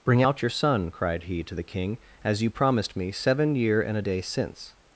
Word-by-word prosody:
'Bring 125 0 +6
out 135 +1 +4
your 120 - +2
son,' 120 - +2
cried 85 -1 -3
he 85 -2 -5
to 100 - -12
the 85 0 -5
king, 95 +5 -5 0.3
'as 105 0 +1
you 115 - +2
promised 115 -4 +1
me 95 0 -4
seven 145 +8 +2
year 110 -4 +3
and 110 0 -2
a - - -1
day 95 -2 -2
since. - - -5
105 Hz, 230 wpm, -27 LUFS, 95-125 Hz, 0.3 s, Bring